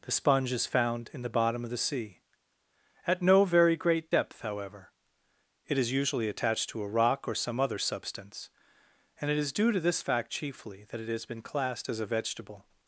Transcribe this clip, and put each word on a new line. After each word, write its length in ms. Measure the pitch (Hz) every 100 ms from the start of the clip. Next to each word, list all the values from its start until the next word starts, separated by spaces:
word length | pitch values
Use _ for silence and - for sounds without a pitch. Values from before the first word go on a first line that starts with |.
The 100 | -
sponge 400 | - - 135 131
is 140 | 120
found 440 | - 131 120 117 117
in 80 | 139
the 80 | 120
bottom 340 | 117 113 120
of 60 | 120
the 80 | 120
sea; 440 | - 135 107 - _ _ _ _ _ _ _ _
at 160 | - 180
no 240 | 175 196
very 300 | 196 170 170
great 360 | 165 175 165 -
depth, 320 | 156 113 -
however. 500 | 113 104 98 98 92 _ _ _ _ _ _ _ -
It 100 | 135
is 160 | 120
usually 360 | 131 139 131 110
attached 400 | 101 117 113 -
to 120 | 113
a 60 | 101
rock 400 | 113 117 135 -
or 60 |
some 260 | 107 - 120
other 180 | 135 104
substance 720 | - 101 - - 101 - - _ _ _ _ _ _ _
and 100 | 147
it 60 | 147
is 160 | 143
due 180 | - 226
to 100 | 208
this 220 | 160 165
fact 280 | - 123 -
chiefly 540 | - 147 - 107 98 107
that 120 | 113
it 80 | 113
has 160 | 113
been 180 | - 113
classed 460 | - 147 131 120 -
as 100 | 110
a 80 | 104
vegetable. 580 | 113 - - 101 101 _ _